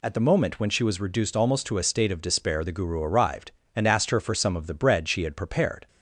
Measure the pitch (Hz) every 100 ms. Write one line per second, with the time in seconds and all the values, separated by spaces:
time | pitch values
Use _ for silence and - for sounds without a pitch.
0 | 117 113 123 202 92 - 104 - 113 92
1 | 98 110 107 110 117 135 - 101 - -
2 | 107 87 87 - - 78 82 90 87 82
3 | 78 110 98 57 - _ _ - 107 110
4 | - 117 - 85 104 87 80 76 135 95
5 | 80 - 80 73 92 160 151 - - _